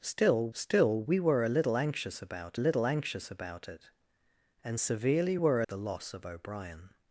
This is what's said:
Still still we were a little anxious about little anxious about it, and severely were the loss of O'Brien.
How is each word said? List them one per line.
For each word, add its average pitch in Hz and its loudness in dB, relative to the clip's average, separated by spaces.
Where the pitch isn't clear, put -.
Still 117 2
still 110 4
we 165 0
were 147 4
a 113 2
little 123 2
anxious 143 -4
about 90 -8
little 127 2
anxious 143 -4
about 87 -10
it, - -16
and 117 -4
severely 143 0
were 147 2
the 98 -8
loss 98 -6
of 92 -14
O'Brien. 90 -10